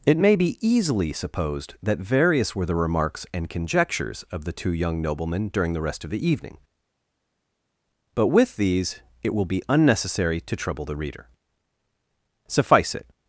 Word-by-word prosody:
It 150 +2 +5
may 200 +4 +7
be 180 -4 0
easily 155 - +2
supposed 70 -1 -5
that 105 -1 0
various 135 - +3
were 95 -2 -2
the 85 - -2
remarks 80 -2 -1
and 85 -2 -4
conjectures 85 -1 -1
of 75 - -8
the 85 - -5
two 90 +1 -3
young 85 -1 -2
noblemen 80 +6 -3
during 95 -4 -1
the 80 - -4
rest 75 -2 -5
of - - -9
the 110 +11 -3
evening, 160 -4 -2 1.6
but - - +3
with 240 +7 +5
these 95 -3 0 0.2
it - - -1
will 100 -2 +1
be 95 +1 -3
unnecessary 95 - +3
to - - -6
trouble - - -5
the 75 - -6
reader. 75 -2 -9 1.2
Suffice - - +4
it - - -12
90 Hz, 165 wpm, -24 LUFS, 80-135 Hz, 1.6 s, may